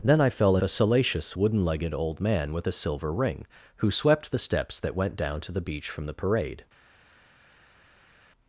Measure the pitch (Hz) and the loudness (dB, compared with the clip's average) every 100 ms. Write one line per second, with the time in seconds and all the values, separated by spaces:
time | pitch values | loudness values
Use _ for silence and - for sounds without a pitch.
0 | 104 156 131 - 101 95 95 - 107 123 | 4 4 4 4 4 4 2 2 4 4
1 | 127 80 - 90 107 107 87 80 80 73 | 2 -2 -6 0 2 2 2 0 -2 -2
2 | 80 78 101 98 73 80 95 - 82 73 | -2 -2 0 0 -2 -2 -4 -2 -4 -2
3 | 78 87 127 - - - - - 107 - | -4 -2 -2 -4 -12 -20 -20 -2 0 2
4 | 147 151 - 127 - 80 69 - 73 90 | 4 2 0 -4 0 -2 -2 -6 -4 -2
5 | 95 - 76 76 - 90 82 76 - - | -4 -2 -4 -4 -6 -6 -4 -8 -8 -8
6 | 76 - 95 110 71 62 - _ _ _ | -8 -4 0 0 -2 -8 -18 _ _ _
7 | _ _ _ _ _ _ _ _ _ _ | _ _ _ _ _ _ _ _ _ _
8 | _ _ _ _ | _ _ _ _